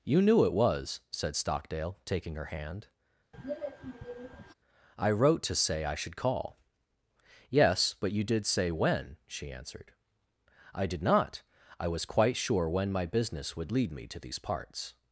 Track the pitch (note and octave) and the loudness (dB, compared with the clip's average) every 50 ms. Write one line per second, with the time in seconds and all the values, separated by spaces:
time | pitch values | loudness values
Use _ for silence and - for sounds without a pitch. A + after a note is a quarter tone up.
0 | _ G#2 B2 F3+ G3 G#3 A3+ G#3 A#2 F#2 - F#2+ A#2+ G#2+ D#2 C#2 C2+ - - - | _ 4 4 6 6 8 8 8 6 6 6 4 4 4 4 0 -2 -6 -10 -10
1 | _ _ - - - D#2 D2 - - E2+ D#2 C#2+ - - D#2 D#2 D#2 F2 F#2+ _ | _ _ -8 -4 -4 -2 -2 -2 -2 0 -2 -2 -4 -6 -4 -4 -4 -4 -6 _
2 | _ - G2 F2 - E2+ D#2 D2+ D2 - E2 D#2 D2+ D#2 E2 G#2 - _ _ _ | _ -4 -4 -4 -2 -6 -8 -8 -8 -6 -8 -8 -6 -8 -8 -10 -12 _ _ _
3 | _ _ _ _ _ _ - - - C4+ D4 D#4+ D4+ C4+ - - C4+ C4 A#3+ A#3 | _ _ _ _ _ _ -20 -14 -8 -8 -8 -6 -6 -10 -10 -12 -14 -14 -14 -12
4 | A#3+ A#3+ A#3+ A#3+ B3 B3+ - - - - - _ _ _ _ _ _ _ _ - | -12 -14 -12 -12 -14 -16 -16 -18 -20 -20 -20 _ _ _ _ _ _ _ _ -2
5 | - G#2+ G#2 G#2 B2 D3 E3 - - - F#2 - - - E2 D#2+ D2+ D2 D#2 - | 0 0 2 4 4 4 4 2 -2 -2 0 0 0 0 0 -2 -2 -4 -4 -4
6 | - F2 F2+ - - B2+ B2+ F2 - - - _ _ _ _ _ _ _ _ _ | -6 -10 -8 -2 -2 0 0 0 -4 -8 -12 _ _ _ _ _ _ _ _ _
7 | _ _ _ _ _ _ - - _ _ B2 C#3+ C#3 F2+ F#2 - - - - _ | _ _ _ _ _ _ -20 -20 _ _ 4 6 6 6 6 4 0 -2 0 _
8 | - F#2+ G#2 G#2 G#2 G#2 A2+ A2 G#2 - - G#2+ F#2 F2 E2 D#2+ A2 E3 D#3 E2 | -4 -2 0 0 0 2 0 0 2 2 2 2 2 0 0 2 2 2 0 0
9 | - B1+ C#2+ _ _ _ - - D2 C#2+ C2 B1 - - - - - - _ _ | -4 -8 -14 _ _ _ -12 -10 -10 -10 -10 -12 -12 -14 -14 -16 -16 -18 _ _
10 | _ _ _ _ _ _ _ _ _ _ _ _ - - - F#2+ G2 F2+ F2+ D#2 | _ _ _ _ _ _ _ _ _ _ _ _ -20 -12 -4 -2 -2 -2 -2 0
11 | E2+ A2 G3 G#3 - - - - _ _ _ _ _ - - _ F2+ F2 E2+ E2 | 2 4 4 4 2 0 -6 -16 _ _ _ _ _ -20 -10 _ -2 -2 -2 -2
12 | - - - - A2 B2 B2+ - - - A#2 F#2 E2 D#2+ E2 F#2 G2 G2+ F#2+ F#2+ | -4 0 4 4 4 4 4 0 0 2 2 2 2 2 2 0 0 0 0 -2
13 | F2+ E2 - A#2 A#2 - - D2+ C2+ - - E2 E2 D2+ G#2+ C3 B2 E2+ D2+ B1+ | -2 0 0 -2 0 0 -6 -6 -8 -6 -6 -6 -6 -2 0 0 0 -2 -4 -10
14 | A1+ C2 - - - B1+ - - - - F#2+ C2 - _ - - - - - _ | -12 -12 -12 -12 -10 -10 -12 -8 -4 -4 -4 -4 -4 _ -10 -10 -10 -10 -14 _
15 | _ _ | _ _